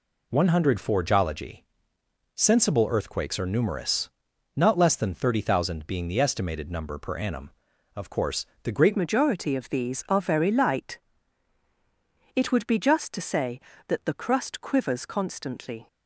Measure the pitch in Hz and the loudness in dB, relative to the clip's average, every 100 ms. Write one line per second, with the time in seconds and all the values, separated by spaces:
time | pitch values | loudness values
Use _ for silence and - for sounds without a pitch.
0 | _ _ _ 127 180 170 151 110 - 101 | _ _ _ 2 4 4 4 2 2 0
1 | 85 101 85 73 65 - _ _ _ _ | 4 4 4 -2 -10 -14 _ _ _ _
2 | _ _ _ - - 233 - 135 107 110 | _ _ _ 0 4 4 4 4 4 0
3 | - - 76 - 92 110 110 67 60 - | -2 -6 -4 -4 -2 0 -2 -4 -4 -4
4 | - _ _ _ _ - 185 180 175 - | -6 _ _ _ _ 2 2 4 2 2
5 | 101 87 131 110 101 95 87 80 76 90 | -4 0 0 0 2 0 0 -6 -4 -4
6 | 85 95 139 - 90 80 76 85 76 73 | -2 0 0 -2 -4 -4 -6 -6 -6 -8
7 | - 76 104 71 71 _ _ _ _ - | -8 -6 -6 -6 -12 _ _ _ _ -12
8 | 98 - 78 - - _ - 107 170 208 | -6 -2 -2 -2 -10 _ -6 4 4 4
9 | 175 220 294 190 156 131 - 135 123 131 | 0 0 0 0 -2 -4 -2 -4 -2 -6
10 | - 196 185 156 175 233 233 135 - - | 0 0 2 2 2 2 2 0 -6 -18
11 | _ _ _ _ _ _ _ _ _ _ | _ _ _ _ _ _ _ _ _ _
12 | _ _ _ - 254 247 - 220 254 311 | _ _ _ -2 2 0 2 2 4 2
13 | - - - 165 127 123 - - - 170 | 0 -10 -4 -2 -2 -6 -14 -20 -4 -2
14 | - - - 254 - - - 269 - 123 | -2 -4 0 0 -2 -12 0 0 0 -4
15 | - 208 190 - 135 117 - 113 - _ | -4 -4 -4 -6 -8 -8 -10 -12 -12 _